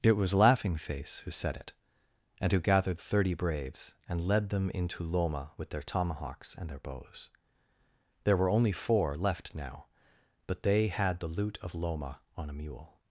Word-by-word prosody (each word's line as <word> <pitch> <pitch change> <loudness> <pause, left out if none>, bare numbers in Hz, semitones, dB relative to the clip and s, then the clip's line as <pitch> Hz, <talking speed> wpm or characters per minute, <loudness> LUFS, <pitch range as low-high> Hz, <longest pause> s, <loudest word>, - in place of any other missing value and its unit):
It 110 -2 +7
was 100 -2 +2
Laughing 105 -4 +7
Face 75 -3 -4
who - - -7
said - - +3
it, - - -14 0.7
and - - +1
who 95 - +5
gathered 95 -1 +3
thirty 95 -3 +2
braves 75 -7 -3 0.2
and 85 0 -2
led 105 0 +3
them 95 -2 0
into 90 -2 -3
Loma 80 -4 -1
with - - -8
their 75 - -6
tomahawks 85 -4 -3
and 85 -4 -8
their 70 - -10
bows; 65 -1 -7 0.9
there 100 -2 +5
were 95 0 +3
only 110 +1 +5
four 95 -5 +2
left 90 +2 -2
now, 70 -1 -9 0.6
but - - -4
they 105 +2 +4
had 95 -3 0
the 85 - -4
loot 105 +6 -3
of 85 -1 -8
Loma 80 -5 -4 0.2
on 75 -3 -7
a - - -9
mule. 75 +1 -11
90 Hz, 180 wpm, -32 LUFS, 75-100 Hz, 0.9 s, It